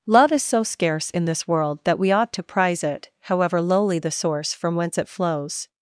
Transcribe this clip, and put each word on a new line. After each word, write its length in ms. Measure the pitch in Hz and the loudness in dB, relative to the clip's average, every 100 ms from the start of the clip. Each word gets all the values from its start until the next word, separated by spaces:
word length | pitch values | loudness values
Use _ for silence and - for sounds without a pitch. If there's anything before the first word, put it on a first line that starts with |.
| - | 6
Love 240 | 226 294 | 6 6
is 100 | 302 | 4
so 220 | - 226 | 2 -2
scarce 480 | 220 - 170 156 - | -2 -2 -2 0 -4
in 160 | 180 | -2
this 240 | 165 160 - | -2 -2 -2
world 320 | 165 151 147 | 0 0 -2
that 160 | - 160 | -2 0
we 140 | 190 | 2
ought 200 | 202 233 | 2 0
to 100 | - | -4
prize 420 | - - 185 175 | -4 0 0 0
it, 260 | 151 139 - _ | -4 -6 -12 _
however 380 | - 180 175 175 | -4 0 2 0
lowly 380 | 175 185 208 170 | 2 2 2 0
the 140 | 160 | -2
source 420 | - 170 151 156 | -2 -2 -2 -4
from 220 | - 170 170 | -4 -2 -2
whence 200 | 170 - | -2 -2
it 120 | - | -6
flows. 600 | - 175 151 143 - - _ | -4 -2 -2 -6 -10 -12 _